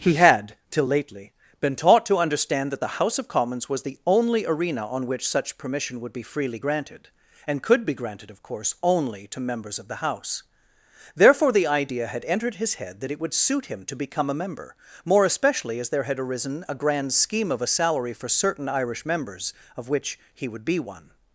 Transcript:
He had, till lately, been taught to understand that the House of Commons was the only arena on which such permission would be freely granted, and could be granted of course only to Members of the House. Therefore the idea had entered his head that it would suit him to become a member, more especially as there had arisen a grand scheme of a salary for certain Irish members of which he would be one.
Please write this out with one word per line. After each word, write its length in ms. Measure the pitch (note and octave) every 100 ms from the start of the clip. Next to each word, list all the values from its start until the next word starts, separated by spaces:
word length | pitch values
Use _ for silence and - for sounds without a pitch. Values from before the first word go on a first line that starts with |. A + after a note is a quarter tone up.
He 140 | F#3
had, 400 | D3+ F3 A2+ G#2 - _
till 160 | - C3
lately, 480 | C#3+ C#3+ G2 G2+ _ _ _
been 160 | C#3+ C3
taught 300 | D#3+ A3+ -
to 140 | F#3+
understand 520 | E3 D3 - C#3 C#3
that 100 | C3+
the 220 | B2 -
House 160 | F#3+ B3
of 100 | -
Commons 400 | D3 A#2+ B2 -
was 140 | C3+
the 160 | C#3 C3+ -
only 400 | G3+ A#3 A#3 F3+
arena 420 | D#3 F3 B2+ G#2+
on 200 | C3 B2+
which 200 | B2+ -
such 300 | C#3+ - -
permission 420 | C3+ C#3 - B2
would 140 | A#2
be 80 | B2
freely 380 | A2 D3+ C3+ A2+
granted, 500 | C3+ D3+ C#3 - - _ _ _ -
and 140 | C#3+
could 240 | - B3 F#3+
be 80 |
granted 360 | B2+ A#2 G#2 G#2
of 120 | G2+
course 320 | - A2+ G#2 -
only 420 | F3 F3+ C3+ G2+ G2+
to 120 | -
Members 380 | B2 A#2+ G#2 G2+
of 100 | G#2
the 140 | A2
House. 400 | D#3 G#2 - - _ _ _ _ _ _ - -
Therefore 340 | G#3+ C#4+ D4
the 180 | G#3 D#3+
idea 400 | D3 C3+ A#2+ A2+
had 180 | B2 A#2+
entered 300 | G3+ A#3 E3+
his 180 | G#3+
head 260 | - F#2+ F#2+
that 120 | C3
it 100 | D3+
would 100 | D#3+
suit 340 | - - C#4 -
him 200 | G#2 F#2+
to 100 | B2+
become 320 | C#3 D#3 C#3
a 60 |
member, 420 | C#3+ F#3+ D3 C2+ - - - E3
more 180 | G3+
especially 560 | F#3+ - C4+ C#4 - A#2
as 80 | A#2+
there 160 | C#3+
had 160 | B2+ C3
arisen 460 | B2+ B2+ C3+ D3 F#3
a 60 |
grand 400 | C#3 D3 D3 C#3
scheme 360 | - - A3 G3+
of 120 | B2
a 100 | A#2+
salary 400 | - E3+ D3+ A#2+
for 160 | A2+ B2
certain 400 | - G3 - C3+
Irish 380 | C3+ B2 A2+ D3+
members 480 | E3+ A2+ F#2 - - - -
of 100 | A#2+
which 320 | C#3 - - _
he 120 | - C3
would 200 | A2 A2
be 120 | F3
one. 340 | G#2+ F2+ D2 _ _